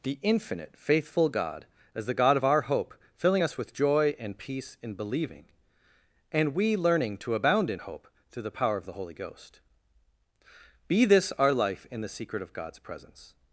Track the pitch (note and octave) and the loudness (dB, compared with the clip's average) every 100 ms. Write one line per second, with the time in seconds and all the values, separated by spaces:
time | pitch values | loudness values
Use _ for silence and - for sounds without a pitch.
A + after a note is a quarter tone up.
0 | C3 C#3+ G3+ A3 - F2 D#2 _ - D#3 | -8 -4 0 0 -2 -8 -8 _ 0 0
1 | D#3 - D#3+ A2+ E2 D2+ - _ _ A#2 | 2 0 2 0 -4 -8 -16 _ _ -8
2 | G#2+ A#2+ B2+ C#3 C3+ D3+ - C3 F2+ - | -4 2 4 4 4 2 2 -2 -2 -14
3 | _ _ F3 F#3+ E3 - A#2 - C#3+ D3 | _ _ 2 2 0 -2 -8 0 2 4
4 | D3+ C#3+ A2 F#2+ - C3 - - A#2 G2 | 2 -2 -10 -10 -8 -8 -8 -12 -10 -6
5 | G#2 C3+ C#3 C#2+ - _ _ _ _ _ | -4 -4 -4 -8 -20 _ _ _ _ _
6 | _ _ _ D#3 D3+ C#3 G#3+ G#3+ E3+ E3+ | _ _ _ 0 0 0 0 2 2 2
7 | A#2 G2 - A2 C#3 G#3 D3+ F#2 - D2+ | 0 -4 -4 0 2 2 0 -4 -8 -12
8 | _ _ _ B2 G#2+ - A#2+ G2+ F#2 F#2+ | _ _ _ -10 -10 -2 -2 -2 -6 -10
9 | F2+ D#2+ F2+ - - _ _ _ _ _ | -10 -10 -12 -12 -20 _ _ _ _ _
10 | _ _ _ _ _ - - _ _ F#3+ | _ _ _ _ _ -20 -20 _ _ 2
11 | A#3 G3 - - C#3 C3 G2+ F#2+ - A#2 | 6 6 4 0 2 4 0 -2 -10 -8
12 | G#2+ - A2 G#2+ F#2 - D#2+ - - D#2 | -8 -8 -8 -8 -8 -10 -12 -14 -14 -14
13 | D#2 - - _ _ | -14 -20 -20 _ _